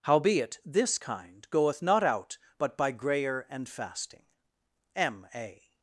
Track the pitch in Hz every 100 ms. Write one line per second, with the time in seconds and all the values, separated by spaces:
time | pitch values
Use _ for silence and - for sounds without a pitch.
0 | - 151 165 185 117 - 156 165 254 -
1 | - 101 90 92 - 156 151 143 175 214
2 | 180 110 - - _ _ 143 - 139 117
3 | 135 143 135 131 123 131 123 - 104 -
4 | - - _ _ _ _ _ _ _ 190
5 | 160 101 92 123 110 95 _ _